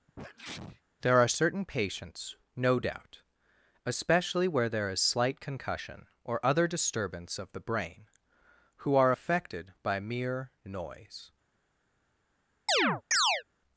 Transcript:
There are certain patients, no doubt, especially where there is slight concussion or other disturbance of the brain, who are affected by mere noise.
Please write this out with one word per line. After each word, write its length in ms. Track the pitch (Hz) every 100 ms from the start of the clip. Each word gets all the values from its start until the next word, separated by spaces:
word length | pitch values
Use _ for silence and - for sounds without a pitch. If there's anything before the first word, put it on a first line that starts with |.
| _ - - - - - - - _ _
There 160 | 123 127
are 100 | 120
certain 380 | - 160 196 196
patients, 680 | 135 98 - 90 - - - _ -
no 240 | 127 123
doubt, 420 | 98 - - - _ _ _ _ _ _ -
especially 600 | - - 170 175 175 185
where 220 | 147 117
there 220 | 110 101
is 100 | 95
slight 380 | - 123 123 151
concussion 680 | - 135 - 85 - - - _
or 160 | - 117 123
other 220 | 143 170
disturbance 720 | 170 - 113 98 85 87 -
of 120 | 95
the 60 | 98
brain, 460 | - 113 85 85 107 _ _ _ _ _ _ _
who 180 | 143 135
are 160 | 131
affected 640 | 127 - 175 - 87 90 _
by 200 | 107 98
mere 500 | 104 123 127 127 131 _
noise. 680 | 98 95 80 64 - - - _ _ _ _ _ _ _ _ _ _ _ _ _ - 554 277 156 _ 1077 988 622 - _ _